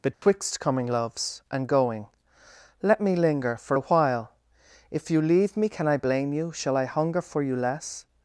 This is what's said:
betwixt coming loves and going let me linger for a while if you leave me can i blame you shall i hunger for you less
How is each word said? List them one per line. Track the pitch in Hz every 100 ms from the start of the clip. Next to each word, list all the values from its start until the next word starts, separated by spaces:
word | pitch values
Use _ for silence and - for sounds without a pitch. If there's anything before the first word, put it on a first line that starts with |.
betwixt | 135 - 202 196 - -
coming | 151 131 123
loves | 120 117 - - - _
and | 135 131
going | 139 123 110 104 _ _ _ - - - _
let | 196 220
me | 202 180
linger | 165 147 123 117
for | -
a | 135
while | - 170 143 120 110 _ _ _ _ - _
if | 151 -
you | 160
leave | 156 175 202 214
me | 214
can | - 156
i | 143
blame | 131 131 143
you | 147 165
shall | 156 143 135
i |
hunger | 127 156 160 170
for | - 151
you | 139 127
less | 123 147 - - _ _